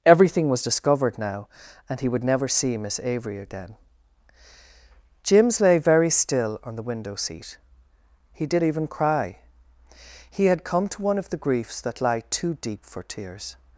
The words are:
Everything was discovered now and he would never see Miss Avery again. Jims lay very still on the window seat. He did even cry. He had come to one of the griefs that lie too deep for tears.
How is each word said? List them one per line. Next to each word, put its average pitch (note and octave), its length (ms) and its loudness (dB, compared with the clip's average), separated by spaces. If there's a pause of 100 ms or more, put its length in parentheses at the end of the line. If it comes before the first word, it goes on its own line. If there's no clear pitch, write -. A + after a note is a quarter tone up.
Everything E3+ 440 6
was B2+ 140 0
discovered C3+ 540 0
now G2+ 300 -8 (400)
and C3 120 -6
he C3 100 -2
would A#2+ 140 -2
never C3 240 0
see B2+ 300 -2
Miss G#2 220 -8
Avery A#2 380 -6
again. G2 380 -14 (1500)
Jims A3 380 4
lay F3+ 160 6
very E3 320 4
still A#2 540 0
on A#2 120 -12
the A2+ 60 -8
window A2 340 -8
seat. - 420 -10 (760)
He - 120 -6
did E3+ 180 0
even D#3 240 0
cry. D3 520 -2 (920)
He G3 160 0
had F3+ 180 2
come F#3+ 240 -2
to - 140 -10
one G3+ 160 0
of F#3+ 120 -8
the - 60 -2
griefs B2+ 460 -2
that - 180 -6
lie A#2 300 0
too E3+ 300 -4
deep G#2+ 260 -8
for - 160 -12
tears. F#2+ 540 -14 (220)